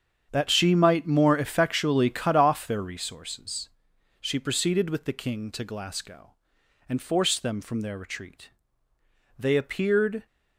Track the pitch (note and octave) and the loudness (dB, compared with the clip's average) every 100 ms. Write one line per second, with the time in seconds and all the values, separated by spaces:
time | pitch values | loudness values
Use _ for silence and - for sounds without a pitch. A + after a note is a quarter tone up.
0 | _ _ _ C#3 D3 - F3 F3 E3+ E3+ | _ _ _ -4 0 2 4 6 6 4
1 | E3 D3 D3+ D3 C#3 - E3 - D3+ C#3 | 2 4 6 4 0 0 0 0 0 2
2 | B2 - E3+ D#3+ C#3+ D3+ - G#2+ F#2 F2+ | 2 0 2 4 4 2 -4 -6 -6 -10
3 | - E2+ D#2+ - - - - _ _ _ | -12 -12 -14 -14 -12 -12 -12 _ _ _
4 | _ _ - C#3 C#3+ B2 F3 F#3 E3+ D#3 | _ _ -6 -4 -4 -2 0 0 0 -4
5 | - C3+ B2+ A2+ G#2+ - G#2+ G#2+ F#2+ - | -6 -6 -6 -6 -8 -10 -10 -10 -8 -10
6 | - D2+ G#1 _ _ _ _ _ - C3+ | -12 -20 -20 _ _ _ _ _ -6 -6
7 | - E3+ F#3 - B2 G#2+ - A#2 G#2 G2 | 0 0 0 -2 -4 -6 -6 -6 -6 -10
8 | F#2 - F#2 - - _ _ _ _ _ | -10 -12 -12 -18 -20 _ _ _ _ _
9 | _ _ _ - C3+ C#3+ C#3 - G3 G3+ | _ _ _ -6 0 0 0 -4 2 2
10 | G#3+ G#3+ _ _ _ | 2 -4 _ _ _